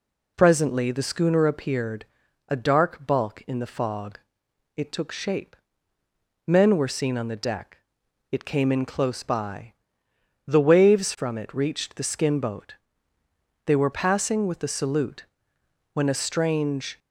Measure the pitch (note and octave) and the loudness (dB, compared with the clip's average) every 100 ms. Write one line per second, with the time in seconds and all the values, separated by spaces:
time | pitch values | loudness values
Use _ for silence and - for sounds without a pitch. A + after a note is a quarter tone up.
0 | _ _ _ - F3 D3+ D3+ B2 B2 B2+ | _ _ _ 4 6 6 2 0 -2 -4
1 | C3 - E3 E3 D3+ D3 - B2+ A2+ A2 | -6 -2 0 2 2 0 -6 -4 -4 -8
2 | - _ _ _ _ C#3 B2+ C#3 F3 - | -14 _ _ _ _ -4 2 2 2 -2
3 | C#3 C#3 G#2+ - - B2+ A#2+ - A#2 G#2 | -2 -2 -2 -8 -8 -8 -6 -4 -4 -4
4 | G#2 - _ _ _ _ _ - D3+ - | -12 -16 _ _ _ _ _ -10 -8 -6
5 | D#3 - - F#3+ - _ _ _ _ _ | -8 -6 -6 -6 -8 _ _ _ _ _
6 | _ _ _ _ - F3+ G#3 F#3 C3 - | _ _ _ _ 2 6 6 4 0 -2
7 | C3+ B2 A2+ A2 B2 G#2 - - _ _ | -2 -2 -4 -4 -4 -6 -10 -20 _ _
8 | _ _ _ C3+ - D3+ C3+ C3 C3 - | _ _ _ -6 -2 0 2 0 -2 -2
9 | C3 A#2+ - A#2 G#2 G2 A2+ _ _ _ | -2 -2 -4 -4 -4 -10 -16 _ _ _
10 | _ _ _ _ - D3+ C#3+ F3 G3 G#3 | _ _ _ _ 0 2 6 8 8 6
11 | F#3+ - B2+ A2+ G#2 B2+ D3 D3+ - - | 2 -6 -6 -6 -6 -4 -4 -4 -10 -8
12 | C3+ - D#3 D3 A#2+ G2+ - - _ _ | -8 0 0 2 -2 -6 -14 -20 _ _
13 | _ _ _ _ _ _ - C#3+ C#3 - | _ _ _ _ _ _ 0 2 2 0
14 | F#3 G3+ - A3 G3+ E3 D3 - C#3 D3 | 0 0 0 -2 -2 -4 -6 -4 -2 0
15 | B2+ - - _ _ _ _ _ _ D3+ | -2 -6 -20 _ _ _ _ _ _ -2
16 | C#3+ C3+ - - E3 D#3 D3 C#3 - - | 0 -2 -4 -2 0 0 0 -4 -8 -14
17 | _ | _